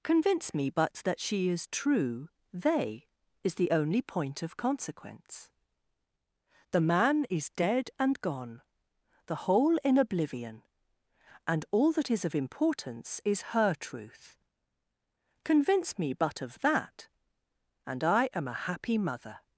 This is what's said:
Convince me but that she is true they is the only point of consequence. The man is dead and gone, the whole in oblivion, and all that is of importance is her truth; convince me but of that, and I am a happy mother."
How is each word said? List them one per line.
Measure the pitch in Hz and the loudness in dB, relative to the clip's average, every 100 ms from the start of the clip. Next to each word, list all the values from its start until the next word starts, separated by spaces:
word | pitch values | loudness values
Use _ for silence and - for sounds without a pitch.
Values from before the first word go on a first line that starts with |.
Convince | - 330 349 359 - | 4 4 4 0 -2
me | 151 139 | -2 0
but | 165 156 - | 0 0 -2
that | 190 - | -4 -4
she | - 202 180 | -2 0 0
is | 175 - | 0 -4
true | - 285 262 131 117 151 _ _ | -4 0 2 0 -4 -10 _ _
they | 180 - 320 113 110 _ _ _ _ | -2 0 0 -2 -8 _ _ _ _
is | 190 | -6
the | - 180 | 0 2
only | 165 151 214 | 2 2 0
point | - 185 139 139 | -2 -4 -4 -6
of | 165 - | -10 -4
consequence. | 247 277 - - - 110 _ - - _ _ _ _ _ _ _ _ _ _ _ _ | -2 -2 -6 -12 -16 -18 _ -20 -20 _ _ _ _ _ _ _ _ _ _ _ _
The | 180 | 2
man | 160 175 240 302 285 | 4 4 4 2 0
is | 165 - | -4 -4
dead | - 175 247 254 - | -2 0 0 -2 -2
and | 269 269 | 0 0
gone, | 185 135 120 117 _ _ _ _ _ _ - | -4 -6 -8 -14 _ _ _ _ _ _ -8
the | 151 - | -6 2
whole | 196 294 330 | 4 6 4
in | 285 262 | 4 4
oblivion, | 254 180 151 123 117 110 _ _ _ _ _ _ _ - - | 4 0 -2 -4 -10 -14 _ _ _ _ _ _ _ -10 -2
and | 160 - | -2 0
all | 208 302 | 2 4
that | 320 - | 2 0
is | 226 | 0
of | 165 | 0
importance | 151 131 - 320 294 135 117 - - | -2 -4 0 0 0 -8 -12 -12 -6
is | 208 202 - | -2 -2 -2
her | 226 214 | 2 2
truth; | 156 - 123 110 - - _ _ _ _ _ _ _ _ _ _ _ | 0 -8 -12 -12 -20 -20 _ _ _ _ _ _ _ _ _ _ _
convince | - 302 285 392 330 - | 4 4 6 2 0 -4
me | 151 | -4
but | 127 156 - | 0 -2 -2
of | 127 - | -10 -2
that, | 180 - 110 - - _ _ _ _ _ _ _ | 0 0 -4 -18 -20 _ _ _ _ _ _ _
and | - 127 | -10 -2
I | 156 208 - | 2 2 0
am | - 135 | -4 -6
a | |
happy | 117 - 180 - 226 | -6 -8 -6 -2 0
mother." | 185 123 110 107 _ | 0 -4 -12 -18 _